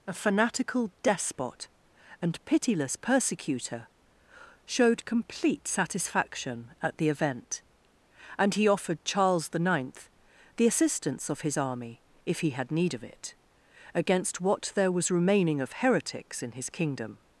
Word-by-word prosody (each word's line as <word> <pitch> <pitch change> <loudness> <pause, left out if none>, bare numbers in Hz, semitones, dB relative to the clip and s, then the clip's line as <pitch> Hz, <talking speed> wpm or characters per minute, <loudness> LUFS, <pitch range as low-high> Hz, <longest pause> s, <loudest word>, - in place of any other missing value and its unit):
a 190 - -5
fanatical 225 +4 +1
despot, - - -1 0.5
and 170 -1 -3
pitiless 230 - +1
persecutor, 175 - -1 0.8
showed 235 -2 +3
complete 235 +6 -1
satisfaction 140 - -2
at 160 - -2
the 160 - +1
event; 145 -4 -2 0.7
and 195 0 +3
he 210 +1 +4
offered 180 -5 +1
Charles 185 -5 +3
the 165 - -3
Ninth. 170 -7 -1 0.5
the 235 - +5
assistance 230 - +2
of 150 - -4
his 150 -3 -1
army, 125 -4 -4 0.2
if 180 -3 -1
he 165 - +1
had 130 -2 -6
need 170 -1 +1
of 125 - -13
it, - - -12 0.6
against 180 +1 +1
what 200 +3 0
there 195 -3 +3
was 180 -1 +1
remaining 175 -4 +4
of 130 - -4
heretics 250 -8 0
in 125 -3 -8
his 130 0 -5
kingdom. 130 - -5
175 Hz, 135 wpm, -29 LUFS, 140-205 Hz, 0.8 s, the